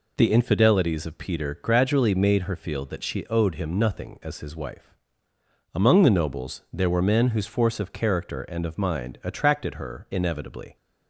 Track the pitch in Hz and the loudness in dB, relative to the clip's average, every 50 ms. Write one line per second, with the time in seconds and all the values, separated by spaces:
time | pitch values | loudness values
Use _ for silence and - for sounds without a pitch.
0 | _ _ _ - 113 95 104 120 - - 110 92 110 110 107 95 85 85 80 78 | _ _ _ 2 2 4 4 2 4 2 2 4 4 4 4 4 2 0 -2 -2
1 | 78 82 80 _ - - 87 76 76 71 73 - - - 113 120 131 131 143 139 | -4 -8 -10 _ -6 -6 -4 -4 -4 -6 -6 -6 -2 2 2 2 2 2 2 2
2 | 123 110 95 92 98 101 104 98 87 87 92 - - 85 73 69 69 69 - - | 2 2 4 4 4 4 4 2 0 -2 -6 -6 -4 -6 -4 -4 -4 -6 -8 -8
3 | - - - 101 - - 113 113 110 95 78 73 82 78 85 98 113 110 - - | -8 -6 -6 -6 -6 -2 0 2 2 2 0 -2 -6 -4 0 0 0 0 0 -4
4 | - 55 52 - - 80 76 - 78 73 80 80 73 64 - - _ _ _ _ | -10 -12 -14 -12 -10 -10 -10 -8 -10 -10 -8 -8 -8 -8 -10 -12 _ _ _ _
5 | _ _ _ _ _ _ _ _ _ _ _ _ _ _ - 90 98 117 151 202 | _ _ _ _ _ _ _ _ _ _ _ _ _ _ -2 2 4 6 6 8
6 | 190 131 101 87 80 73 67 65 64 67 - - _ _ - 87 92 90 87 87 | 6 6 6 4 2 0 -4 -6 -8 -8 -10 -14 _ _ -4 -2 0 2 2 2
7 | 90 98 107 113 120 123 110 113 98 - - - 117 117 - - 98 - - - | 2 2 2 2 2 2 0 -2 -4 -4 -2 0 0 0 0 -2 -8 -8 -4 -2
8 | 117 110 98 87 82 - 78 67 62 - 85 85 85 82 78 - 101 92 82 69 | 0 0 0 0 -2 -4 -8 -8 -6 -6 -4 -4 -4 -4 -2 -2 -2 -2 -2 -2
9 | 60 64 - - - 92 - - - 147 147 - - 82 - 76 69 62 60 73 | -4 -8 -12 -8 -8 -8 -6 0 0 0 0 0 -4 -8 -6 -6 -10 -10 -10 -12
10 | - _ 95 92 90 87 78 73 64 58 58 62 50 50 - _ _ _ _ _ | -12 _ -2 0 0 0 -2 -4 -8 -10 -10 -12 -14 -14 -18 _ _ _ _ _
11 | _ | _